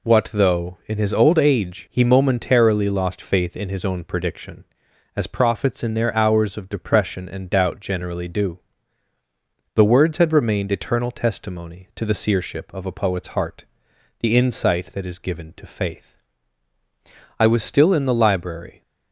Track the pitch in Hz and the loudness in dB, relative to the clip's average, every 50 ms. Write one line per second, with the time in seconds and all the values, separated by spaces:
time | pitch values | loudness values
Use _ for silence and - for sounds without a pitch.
0 | _ 113 113 110 - - - 104 98 92 90 87 87 90 90 _ _ - 107 101 | _ 4 4 4 4 0 0 2 4 4 4 0 -2 -6 -10 _ _ -6 -2 -2
1 | 107 98 104 107 120 151 175 160 143 147 135 120 95 87 90 - - _ _ 123 | -2 0 0 2 2 4 4 4 2 2 2 2 -2 -4 -8 -16 -20 _ _ 0
2 | 123 120 127 131 139 139 127 117 - - 131 120 117 113 107 107 101 101 98 98 | 2 4 4 4 4 2 -2 -2 0 2 4 6 6 4 4 2 0 0 0 0
3 | 92 92 - - - - - 92 90 87 _ - 104 92 98 92 - 98 92 90 | -2 -2 -4 -6 -4 -2 0 0 0 -2 _ -8 -6 -6 -4 -4 -2 -2 -4 -4
4 | 82 - - 90 80 87 - - - - - - - _ _ _ _ _ _ _ | -6 -6 -6 -4 -4 -4 -6 -8 -16 -16 -16 -18 -20 _ _ _ _ _ _ _
5 | _ _ _ 101 92 - - - 127 120 117 - - 135 - - - 113 110 113 | _ _ _ -6 -6 -6 -2 0 0 0 0 0 -4 -4 -4 -4 -6 -4 -2 -2
6 | 117 117 - 110 110 110 110 110 107 101 - 107 95 - - 90 _ - - 107 | -2 -2 0 0 2 2 2 2 0 0 -4 -10 -10 -8 -10 -10 _ 0 0 0
7 | 98 - - 95 92 87 92 98 95 90 - 95 92 87 - - - - 98 87 | 0 0 -8 -12 -10 -10 -10 -10 -6 0 2 2 2 2 -2 -6 -6 -6 -6 -4
8 | 90 87 87 87 87 87 85 104 101 92 82 - _ _ _ _ _ _ _ _ | -4 -6 -6 -6 -8 -6 -2 -2 -2 -2 -4 -10 _ _ _ _ _ _ _ _
9 | _ _ _ _ _ _ _ _ _ _ _ _ _ _ _ 113 107 104 120 131 | _ _ _ _ _ _ _ _ _ _ _ _ _ _ _ 4 4 6 6 4
10 | 151 165 151 - 170 160 160 151 123 113 107 104 98 98 101 95 - - 117 120 | 4 2 4 0 0 4 4 2 2 2 0 0 0 -2 -4 -4 -2 -4 -4 -2
11 | 123 120 - - - 117 - - - 101 90 85 85 82 87 92 92 _ _ - | -2 -6 -6 -2 -2 -2 -2 -4 -10 -10 -10 -10 -10 -12 -14 -16 -20 _ _ -6
12 | 117 104 107 - - 110 101 92 - - - 78 - - - 95 92 95 90 - | -2 -2 -2 0 0 0 0 0 -2 -4 -10 -10 -10 -8 -10 -8 -8 -8 -6 -2
13 | - 92 92 90 - - - 101 85 82 _ - - _ _ _ _ _ _ _ | -2 -2 -2 -2 -6 -4 -4 -4 -4 -4 _ -16 -20 _ _ _ _ _ _ _
14 | _ _ _ _ - 110 113 123 127 127 113 - - 104 87 90 92 - _ 98 | _ _ _ _ -2 2 2 2 2 0 -2 0 0 0 0 0 -4 -8 _ -8
15 | 90 92 87 - - 92 87 80 80 80 - - - - - - 98 85 - - | -8 -8 -10 -8 -6 -6 -6 -6 -10 -14 -16 -18 -18 -18 -6 -6 -6 -6 -6 -10
16 | _ _ _ _ _ _ _ _ _ _ _ _ _ _ _ _ _ _ _ _ | _ _ _ _ _ _ _ _ _ _ _ _ _ _ _ _ _ _ _ _
17 | _ _ - - - _ _ _ 113 113 113 117 - - - 143 151 185 190 151 | _ _ -20 -20 -20 _ _ _ 4 4 4 2 0 0 4 4 4 4 4 0
18 | 139 131 123 117 113 107 98 90 85 90 82 82 85 - - _ _ _ _ _ | 0 0 2 2 4 2 2 0 -2 -8 -10 -10 -12 -16 -20 _ _ _ _ _
19 | _ _ | _ _